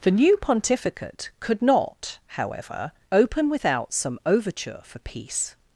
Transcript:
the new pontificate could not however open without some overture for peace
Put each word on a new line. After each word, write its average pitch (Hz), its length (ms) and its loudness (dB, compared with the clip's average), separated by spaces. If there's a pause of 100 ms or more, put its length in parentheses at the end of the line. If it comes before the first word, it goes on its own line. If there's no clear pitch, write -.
the - 100 4
new 285 260 6
pontificate - 920 -2 (100)
could 220 220 -2
not - 560 0 (120)
however - 640 -8 (180)
open 277 400 4
without 143 420 -2
some 127 320 -4
overture 190 580 -2
for - 140 -18
peace - 560 -10 (220)